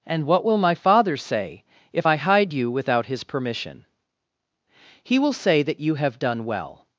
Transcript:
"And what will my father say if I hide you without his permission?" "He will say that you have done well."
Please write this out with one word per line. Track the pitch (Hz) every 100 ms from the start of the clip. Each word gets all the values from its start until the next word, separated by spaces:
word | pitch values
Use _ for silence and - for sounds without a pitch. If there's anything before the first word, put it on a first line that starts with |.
"And | - 165
what | 147 180
will | 226 214
my | 180
father | 170 185 220 196
say | 143 - 113 180 - _ _ _
if | 165
I | 160 156
hide | 156 202 202
you | 143 120
without | 127 131 120
his | 117 127
permission?" | - 139 123 113 - 67 _ _ _ _ _ _ _ _ _ _ - _
"He | - 254
will | 294
say | - 202 156
that | 147 143
you | 151
have | 147 143 113
done | 131 117
well." | 113 104 73 - _